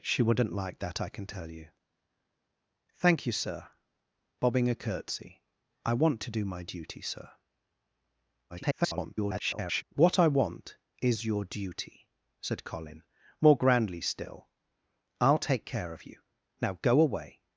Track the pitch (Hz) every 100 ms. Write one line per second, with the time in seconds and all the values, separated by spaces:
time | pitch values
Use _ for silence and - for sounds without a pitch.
0 | - - 113 113 113 101 95 - 92 -
1 | 87 - 98 98 82 80 78 _ _ _
2 | _ _ _ _ _ _ _ _ _ _
3 | 180 165 123 - - 85 - _ _ _
4 | _ _ _ _ 123 123 123 117 113 87
5 | - - 90 - _ _ _ _ 117 120
6 | 160 117 - 110 98 90 87 87 78 -
7 | - - - - _ _ _ _ _ _
8 | _ _ _ _ _ 87 - - 170 82
9 | 82 - 104 98 - - 90 - - -
10 | 170 - 165 139 95 - - - _ _
11 | 127 110 110 104 95 104 98 - - -
12 | _ _ _ _ - 113 - 82 80 76
13 | _ _ - _ 151 139 131 123 107 87
14 | - - 87 - _ _ _ _ _ _
15 | _ _ 123 151 - 127 - 117 87 82
16 | - - _ _ _ _ 107 92 127 131
17 | 156 95 76 - _